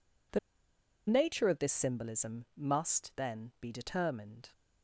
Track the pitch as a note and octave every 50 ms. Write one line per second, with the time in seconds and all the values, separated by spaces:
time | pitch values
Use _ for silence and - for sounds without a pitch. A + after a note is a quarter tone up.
0 | _ _ _ _ _ _ - D#3+ _ _ _ _ _ _ _ _ _ _ _ _
1 | _ G#3 A3 B3+ G#3 E4 - - B3 G3 F3 - D3 C#3 - - - C3 B2+ A2+
2 | A#2 A2+ A2 - - A2+ A2+ A#2 A#2+ _ _ - D3 C#3 C#3+ D3+ E3 - - -
3 | - - _ - C3+ B2+ A2+ A2 A2 A#2+ _ _ - A#2+ A2 B2 A#2 - - F#3
4 | F3 E3 C3 A2 G#2 G#2 G#2+ A#2 A#2+ - - _ _ _ _ _